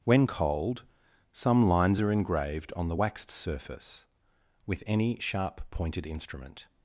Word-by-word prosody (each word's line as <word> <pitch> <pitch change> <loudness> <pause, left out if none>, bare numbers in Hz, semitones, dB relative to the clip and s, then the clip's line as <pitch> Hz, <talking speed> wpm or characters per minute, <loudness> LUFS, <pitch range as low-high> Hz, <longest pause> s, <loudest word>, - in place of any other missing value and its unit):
When 125 +3 +7
cold, 110 - -1 0.5
some 120 -4 +5
lines 90 +4 +5
are 105 -1 +2
engraved 80 -7 -1
on 85 -1 -3
the 85 - -3
waxed 105 +4 -1
surface - - -5 0.6
with - - -5
any 110 +2 +1
sharp 95 -1 -3
pointed 80 -2 -5
instrument. 80 -4 -11
95 Hz, 130 wpm, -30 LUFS, 80-110 Hz, 0.6 s, When